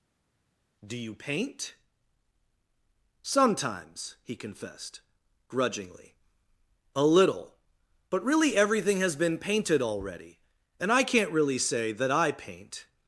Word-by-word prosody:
"Do 120 +3 -10
you 115 -2 -10
paint?" 145 - -6 1.5
"Sometimes," 105 - -1
he - - -11
confessed, - - -13 0.5
grudgingly. 115 -7 -5 0.8
"A 140 +1 +1
little. 190 - +3 0.5
But 185 0 -2
really 310 +2 +2
everything 205 -2 +2
has 185 -6 0
been 165 0 -1
painted 190 -6 0
already; 95 -6 -8 0.4
and 230 - -1
I 260 +1 +6
can't 240 - +1
really 145 -5 +1
say 115 -3 -1
that 130 +5 -2
I 165 -1 +3
paint." 100 -7 -14
155 Hz, 110 wpm, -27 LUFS, -, 1.5 s, I